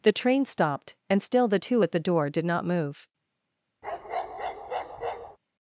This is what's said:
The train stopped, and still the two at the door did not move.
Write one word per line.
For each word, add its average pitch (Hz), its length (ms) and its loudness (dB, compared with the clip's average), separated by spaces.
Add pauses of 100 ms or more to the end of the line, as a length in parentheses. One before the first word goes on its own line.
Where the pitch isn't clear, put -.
The 214 80 6
train 254 340 2
stopped, - 500 -2 (140)
and 196 120 4
still 247 260 2
the 196 120 2
two 226 260 2
at 170 100 4
the 175 80 0
door 160 300 2
did 160 160 -2
not 170 200 0
move. 170 420 -2 (2500)